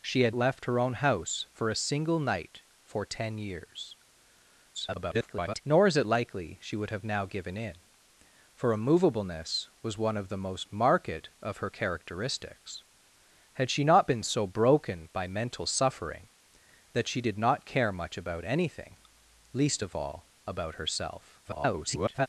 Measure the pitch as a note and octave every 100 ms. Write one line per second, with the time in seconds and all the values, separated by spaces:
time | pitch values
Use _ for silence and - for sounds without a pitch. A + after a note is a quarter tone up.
0 | - C3+ A#2+ A#2+ B2+ - - A#2+ B2+ A2+
1 | C#3+ G#2 - - - - A2+ G#2 - D3
2 | D#3 E3 C3+ F#2+ - - _ _ - A2
3 | G2 - A2+ A2 G#2 E2+ - - - -
4 | _ _ _ _ _ _ _ - - -
5 | E2+ G#2+ - - E2+ - C#3 D#3 G3+ D3
6 | G#2 A2+ B2 G2+ E2 F2+ - G#2+ G#2 G#2+
7 | G#2+ G#2 G2 G2 F#2 G2 A2+ D#2+ _ _
8 | _ _ - _ _ - B2 G#2+ A#2 F3
9 | F3+ A2 F#2+ D#2+ E2 - - _ A#2 G#2
10 | A2 G#2+ F#2+ G2 F#2+ F#2 - G#2 B2 E3
11 | - D#2+ - _ G#2+ - G2+ - G2+ E2+
12 | - F2 B2+ - - - - - _ _
13 | _ _ _ _ _ - C3 - C#3+ F3+
14 | - A#2+ G2+ B2 G2 G#2+ A#2 D3+ - F2+
15 | D#2+ F#2+ F#2 G2 A#2+ - E2+ - C3 -
16 | D#2+ - - _ _ - _ - _ A#2+
17 | A2+ C3 A#2 G2+ A#2 C#3+ - C#3 A2+ F#2
18 | E2 - F2 E2+ E2+ D3 F3 - - -
19 | - _ _ - - A#2+ D3 - F#2+ D#2
20 | C#2+ - - _ - F2+ E2 - D#2 -
21 | E2 - - - - - C#3 F2 D2 -
22 | F#2+ -